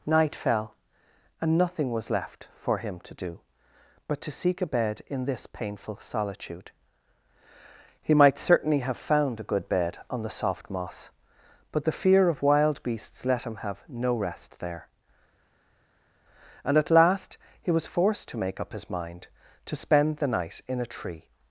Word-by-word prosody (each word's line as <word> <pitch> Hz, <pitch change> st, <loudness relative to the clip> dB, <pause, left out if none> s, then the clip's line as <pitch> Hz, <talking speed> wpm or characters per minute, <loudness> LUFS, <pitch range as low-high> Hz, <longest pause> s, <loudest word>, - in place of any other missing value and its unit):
Night 160 Hz, 0 st, +3 dB
fell, 110 Hz, -5 st, -1 dB, 0.6 s
and 160 Hz, +1 st, +2 dB
nothing 175 Hz, -7 st, 0 dB
was 115 Hz, -2 st, -3 dB
left -, -, -4 dB
for -, -, -1 dB
him 100 Hz, -6 st, -7 dB
to -, -, -10 dB
do, 85 Hz, -2 st, -7 dB, 0.7 s
but 150 Hz, -, -3 dB
to 155 Hz, -, -1 dB
seek 180 Hz, +4 st, +2 dB
a 185 Hz, -, -1 dB
bed 115 Hz, -6 st, -1 dB
in 130 Hz, -3 st, -4 dB
this 135 Hz, -3 st, 0 dB
painful 105 Hz, -1 st, -8 dB
solitude. 100 Hz, -5 st, -4 dB, 1.3 s
He 155 Hz, -, +3 dB
might 140 Hz, -2 st, +8 dB
certainly 155 Hz, -4 st, +6 dB
have 130 Hz, -2 st, -3 dB
found 145 Hz, -7 st, +1 dB
a 110 Hz, -, -10 dB
good 100 Hz, -, -1 dB
bed 85 Hz, -2 st, 0 dB
on 125 Hz, -3 st, -4 dB
the 110 Hz, -, -5 dB
soft 95 Hz, -2 st, -1 dB
moss, 90 Hz, -2 st, -3 dB, 0.6 s
but 150 Hz, -, -1 dB
the 160 Hz, -, +2 dB
fear 190 Hz, +1 st, +5 dB
of 150 Hz, -4 st, -1 dB
wild 145 Hz, +1 st, +4 dB
beasts 115 Hz, +1 st, -4 dB
let 125 Hz, -1 st, +1 dB
him 115 Hz, -3 st, -7 dB
have 100 Hz, -2 st, -7 dB
no 125 Hz, -2 st, -1 dB
rest 100 Hz, -6 st, -4 dB
there, 85 Hz, -2 st, -8 dB, 1.8 s
and 140 Hz, +3 st, +1 dB
at 155 Hz, +1 st, +4 dB
last 170 Hz, +4 st, +5 dB, 0.2 s
he -, -, -2 dB
was 165 Hz, -1 st, +2 dB
forced 200 Hz, +5 st, +1 dB
to 120 Hz, -, -6 dB
make 95 Hz, -2 st, -4 dB
up -, -, -7 dB
his -, -, -5 dB
mind 85 Hz, -1 st, -7 dB, 0.4 s
to -, -, -1 dB
spend 150 Hz, +1 st, +4 dB
the 145 Hz, -, 0 dB
night 90 Hz, -9 st, -3 dB
in 130 Hz, -1 st, -3 dB
a 120 Hz, -, -2 dB
tree. 80 Hz, -, -7 dB
125 Hz, 170 wpm, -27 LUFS, 105-155 Hz, 1.8 s, might